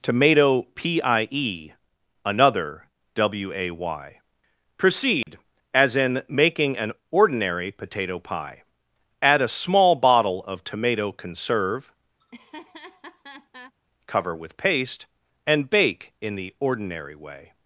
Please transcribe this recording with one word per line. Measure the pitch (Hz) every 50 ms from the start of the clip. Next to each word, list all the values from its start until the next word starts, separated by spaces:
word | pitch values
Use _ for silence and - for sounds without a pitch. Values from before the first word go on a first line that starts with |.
| -
TOMATO | - 120 123 139 156 156 147 143 139 131 127 - _ _
P | - - 170 170 165 -
I | 127 120 110 110 -
E | 135 143 143 113 92 80 78 78 - _ _ _ _ _ _ _ _ _ _
(ANOTHER | 101 101 107 135 139 113 98 80 73 71 - _ _ _ _ _ _ _
W | 110 107 101 104 104 98 95 76
A | 95 92 90
Y). | 85 82 87 85 78 73 71 73 - _ _ _ _ _ _ _ _ _ _ _ _
Proceed | - - 190 180 - - 262 214 135 113 - - - _ _ _ _ _ _ -
as | 131 139 127 110
in | 139 131 127 123 131 -
making | - 143 139 151 170 160 - 151 139 131
an | 107 110 107 - _ _ _
ordinary | - 185 214 190 135 113 101 92 87 87 87 98
potato | - - 104 - - 104 95 90 92
pie. | 87 _ - 98 82 76 73 - _ _ _ _ _ _ _ _ _ _ _ _ _
Add | 139 139 143 143 131
a |
small | 113 - - - 180 185 196 190 180 170
bottle | 131 127 127 123 117 110 101 92 95 -
of | 101 95 90 _
tomato | - - 107 113 123 120 104 104 101
conserve, | 92 - - 90 82 - - - 120 107 95 92 107 131 - _ _ _ _ _ _ _ _ _ - - _ _ - 302 320 _ _ 294 302 359 _ _ - 339 _ _ _ 277 269 285 _ _ _ 254 247 262 _ _ _ _ _ _ _
cover | - - 104 92 90 82
with | 82 82 80 -
paste, | - - 196 175 131 127 123 - - - _ _ _ _ _ _ _ _
and | 151 151 151 139 127
bake | - 208 185 120 85 _ - - _ _
in | 117 107 104
the | 95 92 95 _ _
ordinary | 139 131 127 110 104 92 87 82 73 71 76
way. | 73 76 73 71 69 82 90 _ _ _